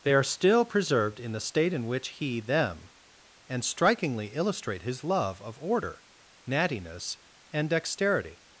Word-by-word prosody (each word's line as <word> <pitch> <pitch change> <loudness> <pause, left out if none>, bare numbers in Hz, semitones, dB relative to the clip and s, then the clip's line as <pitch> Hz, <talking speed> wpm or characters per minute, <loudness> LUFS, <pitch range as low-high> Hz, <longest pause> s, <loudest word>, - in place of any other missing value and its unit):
They 140 -1 +4
are 135 0 +7
still 195 - +5
preserved 180 - +1
in 120 -2 -8
the 110 - -5
state 155 - +1
in 120 -8 -3
which 130 +2 -4
he 130 -6 -2
them, 120 - 0 0.6
and 125 -2 -4
strikingly 135 - +2
illustrate 135 - -3
his 125 +3 -6
love 155 - 0
of 115 0 -12
order, 225 +7 -2 0.4
"nattiness," 125 - -2 0.4
and 150 +1 0
dexterity. 195 +4 0
135 Hz, 145 wpm, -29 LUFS, 115-170 Hz, 0.6 s, are